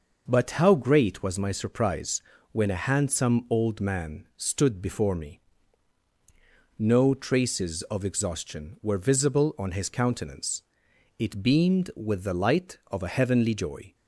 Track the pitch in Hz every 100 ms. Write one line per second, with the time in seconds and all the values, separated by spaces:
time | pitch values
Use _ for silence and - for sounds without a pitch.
0 | _ _ - 123 - - 180 165 120 147
1 | 107 - 95 92 98 95 98 - 107 78
2 | - - _ _ _ 113 104 90 127 139
3 | 139 - 123 120 120 113 113 110 98 95
4 | 80 82 - _ - - 143 95 - -
5 | 104 87 76 - _ _ _ _ _ _
6 | _ _ _ _ _ _ _ - 110 120
7 | 135 135 - 131 123 - 87 80 - 104
8 | 98 - 95 80 - - 78 - 104 101
9 | 92 135 139 139 151 - 98 92 92 -
10 | 123 120 76 67 - - _ _ _ _
11 | _ - 113 98 107 147 175 185 180 -
12 | 107 101 95 90 101 165 185 - _ 98
13 | 90 - 123 123 113 107 82 69 - _